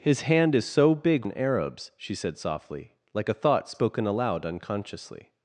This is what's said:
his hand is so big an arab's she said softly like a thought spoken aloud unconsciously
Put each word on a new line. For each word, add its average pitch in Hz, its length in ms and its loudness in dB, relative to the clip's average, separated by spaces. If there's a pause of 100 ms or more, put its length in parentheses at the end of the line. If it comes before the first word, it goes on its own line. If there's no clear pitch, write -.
his 143 200 2
hand 160 340 4
is 113 100 2
so 151 300 4
big 151 320 0
an 101 120 -6
arab's 98 640 -2
she - 180 -8
said 85 220 -6
softly 76 560 -8 (180)
like 107 160 -4
a 107 60 0
thought - 340 0
spoken 113 400 -2
aloud 101 380 -2
unconsciously - 880 -8 (120)